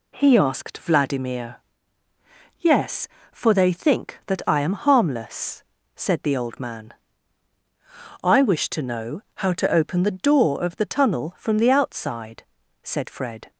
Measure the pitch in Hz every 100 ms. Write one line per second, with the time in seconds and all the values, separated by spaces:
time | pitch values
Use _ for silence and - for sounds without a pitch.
0 | _ - 285 240 139 - - - - 156
1 | 139 135 127 123 117 113 _ _ _ _
2 | _ _ _ - _ _ 339 240 127 -
3 | - _ _ - 233 190 185 175 311 120
4 | - - - 190 - 151 147 196 285 269
5 | 180 120 110 - - - _ _ _ -
6 | - 165 151 135 120 - 123 113 110 -
7 | _ _ _ _ _ _ _ _ _ -
8 | - - - 247 254 170 - - 127 117
9 | 113 165 _ - 190 175 196 170 151 175
10 | 196 185 285 294 175 143 175 - 202 -
11 | 262 139 147 _ - 214 240 269 - -
12 | - 117 113 113 _ _ _ _ - 151
13 | 131 - 127 113 -